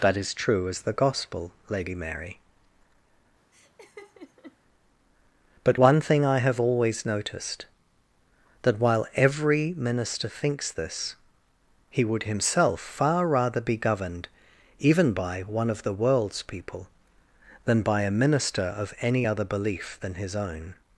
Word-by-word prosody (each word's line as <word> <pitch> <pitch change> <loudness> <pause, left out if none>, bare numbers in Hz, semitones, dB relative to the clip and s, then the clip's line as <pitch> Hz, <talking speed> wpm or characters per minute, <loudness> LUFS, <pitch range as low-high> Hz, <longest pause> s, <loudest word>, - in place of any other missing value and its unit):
"That 100 0 +4
is 100 -1 -3
true 90 -1 0
as 95 0 -5
the 110 - -4
gospel, 135 -10 -1 0.2
Lady 95 -3 -4
Mary. 80 -3 -9 3.2
But 125 - +4
one 130 +4 +8
thing 150 -1 +3
I 135 -1 +3
have 130 -1 +2
always 120 -2 +1
noticed. 105 -2 -5 1.0
That 125 -4 +3
while 115 -2 +2
every 150 +4 +3
minister 120 - -3
thinks 145 +4 -3
this, 80 - -6 0.7
he 125 - +1
would 110 -1 -2
himself 110 +11 +2
far 170 +4 +1
rather 125 -4 +1
be 115 -1 -1
governed 95 -6 -3 0.5
even 155 - +5
by 95 0 -4
one 110 +4 -2
of 110 -1 -4
the 105 - -3
world's 115 -1 +1
people, - - -13 0.7
than 115 -2 +3
by 105 -1 +1
a 100 - -1
minister 125 -6 +2
of 100 -1 -7
any 120 -1 +2
other 105 -1 -1
belief 100 -2 -4
than 95 -3 -7
his 100 +1 -7
own. 90 -3 -7
110 Hz, 130 wpm, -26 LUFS, 100-130 Hz, 3.2 s, one